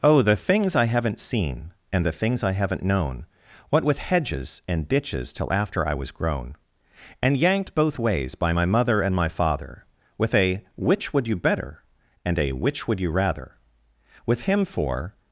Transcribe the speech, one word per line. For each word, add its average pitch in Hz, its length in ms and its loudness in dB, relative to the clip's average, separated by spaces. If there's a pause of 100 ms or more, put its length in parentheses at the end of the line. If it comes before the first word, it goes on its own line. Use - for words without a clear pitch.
Oh, 147 200 6
the 107 120 6
things 196 400 2
I 120 100 4
haven't 117 340 0
seen 76 540 -4 (200)
and 92 100 2
the 80 80 2
things 117 320 -2
I 95 100 0
haven't 98 300 -2
known, 85 420 0 (440)
What 156 140 2
with 147 160 0
hedges 117 680 -2
and 80 200 -2
ditches 101 440 -2
till - 220 -4
after 98 340 -2
I 76 60 0
was 67 160 -4
grown, 69 460 -4 (680)
And 135 160 2
yanked 190 380 0
both 156 240 0
ways 92 360 0
by 85 200 0
my 85 120 2
mother 110 380 2
and 92 140 0
my 85 120 2
father, 71 580 -2 (300)
With 113 200 0
a 92 260 2 (140)
'Which - 380 0
would 127 140 0
you 110 80 0
better?" 90 460 -4 (420)
and 87 140 0
a 71 140 2
"Which 82 360 -4
would 101 120 0
you 87 100 0
rather?" 80 460 -2 (720)
With 233 140 0
him 196 240 0
for 69 500 -4 (160)